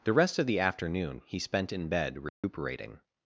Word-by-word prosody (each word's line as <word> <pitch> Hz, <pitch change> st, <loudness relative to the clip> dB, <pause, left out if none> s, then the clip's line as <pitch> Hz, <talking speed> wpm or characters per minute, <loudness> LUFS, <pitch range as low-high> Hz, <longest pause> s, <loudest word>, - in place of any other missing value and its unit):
The 110 Hz, -, +4 dB
rest 175 Hz, +5 st, +6 dB
of 165 Hz, -, +3 dB
the 110 Hz, -5 st, +3 dB
afternoon 90 Hz, -6 st, 0 dB
he -, -, -5 dB
spent 95 Hz, +1 st, 0 dB
in 85 Hz, -3 st, -4 dB
bed 75 Hz, -5 st, 0 dB
recuperating. 75 Hz, -, -6 dB
90 Hz, 185 wpm, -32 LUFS, 80-100 Hz, -, rest